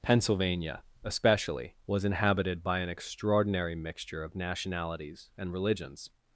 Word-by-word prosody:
Pennsylvania, 95 -8 +3 0.2
especially, - - +2
was 100 -1 0
inhabited 100 -4 +2
by 90 0 +1
an 90 -1 -2
extraordinary 100 -1 +1
mixture 80 -1 -7
of 80 +3 -11
nationalities 85 -4 -5
and 90 -2 -6
religions. 95 -1 -2
90 Hz, 115 wpm, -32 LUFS, 85-100 Hz, 0.2 s, Pennsylvania